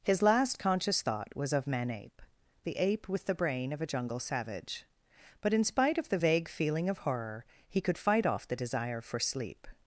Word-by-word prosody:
His 195 -1 +3
last 240 +5 +5
conscious 190 0 +2
thought 110 0 -4
was 140 0 -2
of 140 -1 +1
Manape, 120 -5 -4 0.4
the - - -5
ape 200 +3 +1
with 195 0 -3
the 190 - 0
brain 135 -7 -1
of 150 +1 -5
a 160 - -2
jungle 125 -4 -3
savage. 125 - -5 0.6
But 210 +1 +2
in 220 0 +5
spite 260 - +3
of 330 - -2
the 195 - +2
vague 165 -1 +3
feeling 160 +4 0
of 195 - -2
horror 115 -4 -4 0.2
he 195 - 0
could 180 -2 0
fight 210 +2 +3
off - - 0
the 125 - -2
desire 120 -1 -3
for 120 +1 -6
sleep. 120 -4 -3
160 Hz, 200 wpm, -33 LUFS, 125-195 Hz, 0.6 s, last